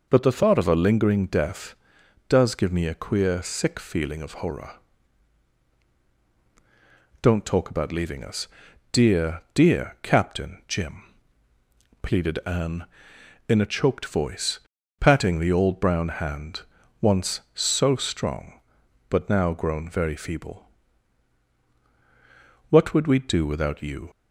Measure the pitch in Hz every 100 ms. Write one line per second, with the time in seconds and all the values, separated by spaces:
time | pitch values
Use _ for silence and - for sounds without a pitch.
0 | _ 127 135 - 214 165 87 82 92 110
1 | 107 104 92 92 76 - - - _ _
2 | _ _ _ 131 120 - 95 87 82 82
3 | - 104 95 90 - - 160 - - 85
4 | 73 78 76 - 87 73 - - _ _
5 | _ _ _ _ _ _ _ _ _ _
6 | _ _ _ _ _ _ _ _ _ _
7 | _ _ 123 107 - 95 - - 76 82
8 | 82 69 52 - - - - _ _ -
9 | 117 87 82 82 _ - 165 87 64 -
10 | - 127 - - 73 92 _ - 78 90
11 | - _ _ _ _ _ _ _ _ _
12 | - 98 82 80 - 87 82 85 - _
13 | - - - - - 110 101 - 139 -
14 | - 85 69 - - - _ _ _ _
15 | - 139 101 82 85 87 95 92 95 85
16 | 82 - 78 73 78 - - _ _ _
17 | 107 95 - - _ - - - 135 131
18 | - - 90 65 - - _ _ _ _
19 | _ 92 - 101 87 80 82 78 82 95
20 | 80 76 - 78 - - _ _ _ _
21 | _ _ _ _ _ _ _ _ _ _
22 | _ _ _ - - _ _ 156 165 156
23 | 151 131 131 87 73 76 76 73 73 67
24 | - _ _